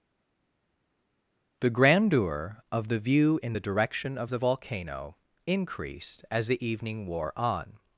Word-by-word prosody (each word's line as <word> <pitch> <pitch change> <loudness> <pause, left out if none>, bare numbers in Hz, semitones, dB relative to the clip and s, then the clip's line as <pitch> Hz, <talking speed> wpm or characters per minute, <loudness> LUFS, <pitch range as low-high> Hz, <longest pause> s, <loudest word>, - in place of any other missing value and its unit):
The 125 - +2
grandeur 125 - +4
of 115 -1 -3
the 115 -1 0
view 150 +7 +4
in 120 -3 -5
the 105 - -3
direction 110 +6 -1
of 120 -1 -5
the 125 0 -4
volcano 115 - -3 0.3
increased 185 0 -5
as 115 0 -1
the 125 -1 0
evening 110 -2 -5
wore 85 -1 -4
on. - - -3
115 Hz, 130 wpm, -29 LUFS, 105-135 Hz, 0.3 s, grandeur